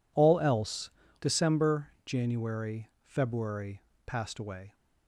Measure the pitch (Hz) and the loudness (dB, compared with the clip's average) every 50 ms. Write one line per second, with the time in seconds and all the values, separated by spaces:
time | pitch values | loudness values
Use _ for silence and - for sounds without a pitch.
0 | _ _ _ 151 151 156 170 165 147 147 127 107 107 - - - - - _ _ | _ _ _ 6 6 8 6 6 4 2 2 2 0 -4 -8 -10 -12 -14 _ _
1 | _ _ _ _ - 143 - - 170 160 156 151 156 156 151 147 143 - _ _ | _ _ _ _ -4 -2 0 2 2 2 4 4 4 2 2 0 -4 -10 _ _
2 | _ - - 127 120 120 120 117 113 113 110 110 110 110 110 110 110 _ _ _ | _ -4 -2 -2 0 0 -2 -2 -2 -4 -4 -4 -6 -6 -6 -8 -10 _ _ _
3 | _ _ - 147 135 120 117 117 113 107 104 104 101 101 101 101 _ _ _ _ | _ _ -2 -2 -2 -2 -2 -4 -4 -4 -4 -6 -6 -8 -10 -14 _ _ _ _
4 | _ - - 120 110 - - - 107 104 95 92 95 101 _ _ _ _ _ _ | _ -8 -6 -6 -6 -6 -8 -10 -10 -10 -10 -12 -14 -18 _ _ _ _ _ _
5 | _ | _